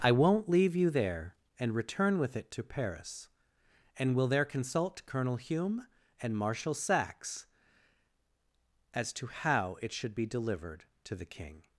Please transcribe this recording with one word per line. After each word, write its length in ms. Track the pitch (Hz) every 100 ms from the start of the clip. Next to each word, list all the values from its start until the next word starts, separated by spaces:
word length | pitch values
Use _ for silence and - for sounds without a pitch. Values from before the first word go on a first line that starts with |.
I 80 | 123
won't 380 | 123 160 214 208
leave 260 | 175 190
you 140 | 175 175
there 460 | 143 98 85 82 _ _ -
and 160 | 120
return 420 | 113 113 - 196 196
with 180 | 127
it 140 | 117 -
to 120 | -
Paris, 680 | - - 110 85 - - - _ _ _ _ _ _ -
and 180 | 131 127
will 120 | 131
there 180 | 139 143
consult 580 | 139 127 165 180 -
Colonel 320 | - 135 127 120
Hume 500 | - 160 185 226 - _ _ _
and 160 | 120 107
Marshal 360 | 104 117 160
Saxe 720 | 147 - 180 90 - - - - _ _ _ _ _ _ _ _ _ _ _ _ _ _
as 180 | 120 117
to 140 | - 123
how 500 | - 160 131 92 92
it 100 | 113
should 220 | - 117
be 120 | 104 113
delivered 600 | 123 113 90 85 78 - _
to 100 | -
the 120 | 92 87
king." 380 | - 76 78 _